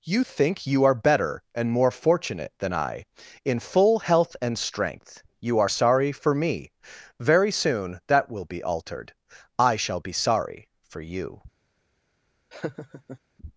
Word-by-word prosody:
You 200 +10 +1
think 185 - -1
you 135 0 +2
are 135 0 +6
better 145 +5 +1
and 115 0 -2
more 125 +1 +3
fortunate 170 +4 -1
than - - -4
I, - - -4 0.4
in 125 -3 0
full 205 - +4
health 170 -3 +2
and 120 -2 -3
strength; - - -5 0.2
you 115 0 0
are 100 - +4
sorry 130 +7 +3
for 145 +1 0
me, 145 - -3 0.5
very 175 - +4
soon 95 - -1
that 140 -2 +3
will 100 -6 -9
be 85 +1 -10
altered. 85 -2 -7 0.4
I - - +5
shall - - -2
be - - -11
sorry - - -1
for - - -14
you. 90 +4 -10
135 Hz, 140 wpm, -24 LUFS, 115-165 Hz, 0.5 s, are